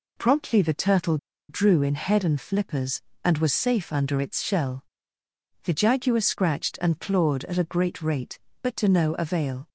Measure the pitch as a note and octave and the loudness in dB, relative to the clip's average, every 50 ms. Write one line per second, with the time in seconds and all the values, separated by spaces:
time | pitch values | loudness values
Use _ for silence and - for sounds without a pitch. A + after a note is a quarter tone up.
0 | _ _ _ _ - A#3 C#4+ D4+ - - - G#3+ E3+ D#3+ D#3 - - G3 G3 F3+ | _ _ _ _ 2 2 2 2 0 2 2 2 2 2 -2 0 2 2 2 2
1 | - F3+ D#3+ D3 _ _ _ _ _ - - - G3+ G#3 F#3 D3 C#3 C#3 C#3+ C#3 | 2 0 -2 -2 _ _ _ _ _ -14 -4 2 4 4 4 4 2 0 -2 -4
2 | - - G#3 G#3 G3 E3 D3 C#3 - - G3 G3+ G#3 - - C3+ C3 C3+ - - | -2 0 0 2 2 0 0 -2 -2 -2 -2 -2 -2 -2 -4 -4 -2 -4 -6 -8
3 | _ - - - - F3+ E3 D3 D#3+ D3+ - - - B3 B3 G#3+ E3+ - D#3 C#3+ | _ -18 -20 -4 0 0 0 2 0 0 0 -2 -2 0 0 0 -2 -2 -2 -2
4 | C#3 C3+ C#3+ C3+ C#3 - - - - - G3+ F3 C#3+ C3 B2+ C3+ _ _ _ _ | 0 0 0 -2 -2 -4 -6 -8 -4 -2 -2 0 0 -2 -4 -8 _ _ _ _
5 | _ _ _ _ _ _ _ _ _ _ _ _ _ - D#3 - G#3 G#3+ B3+ C4 | _ _ _ _ _ _ _ _ _ _ _ _ _ -4 -2 2 2 2 2 2
6 | - B3+ A#3 A3+ G#3+ - - - G3 E3 D3 - - - - - - E3 D#3+ _ | 0 0 0 0 0 -2 -2 0 0 0 0 -2 -4 -8 -6 -2 0 0 0 _
7 | - - G3 F#3 E3 D3+ C#3 C3 - - F3 F3+ E3+ - - F3 F3+ F3+ F3+ - | -2 0 2 2 2 2 0 -2 -4 -4 -2 -2 -2 -2 0 -2 -2 -2 -4 -4
8 | D#3+ D#3 D3+ C3+ A#2+ - - - _ - - _ - B3+ - - G#3+ F#3+ F#3 F3+ | -2 -2 -2 -2 -4 -8 -12 -20 _ -20 -20 _ -6 -6 -2 0 2 4 4 4
9 | D#3+ D#3 D#3 - E3+ D#3 F3+ E3 D3+ C3+ C3 B2+ D3 _ | 2 2 0 -2 -4 -2 -2 -2 -2 -2 -4 -8 -10 _